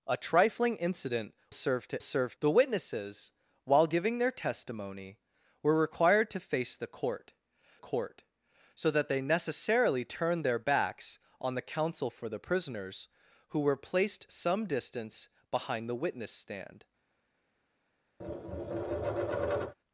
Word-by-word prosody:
A - - +1
trifling 235 0 +4
incident 135 - -1 0.2
serve 125 -2 +1
to - - -4
serve. 125 -2 +1
The 150 - +4
witnesses, 150 - +2 0.3
while 140 +5 +7
giving 175 +9 0
their 250 +2 +2
testimony, 100 - -4 0.4
were 155 +2 +4
required 175 +8 +5
to 190 - -4
face 125 -9 -1
the - - -8
Court - - -5 0.5
Court, - - -5 0.5
so 160 - +2
that 150 -1 +1
they 135 -1 +1
necessarily 160 - +3
turned 165 +1 -1
their 120 -2 +2
backs - - +1 0.2
on 130 0 -2
the 125 - -2
counsel 155 -4 -3
for 115 0 -9
the 105 -1 -7
prisoners 125 - -3 0.4
who 155 - -1
were 145 -1 +3
placed 190 +8 0
some 190 +6 +1
distance 110 - 0 0.2
behind 115 +1 -3
the 120 - -2
witness - - -3
stand. - - -4
150 Hz, 125 wpm, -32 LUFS, 120-180 Hz, 0.5 s, while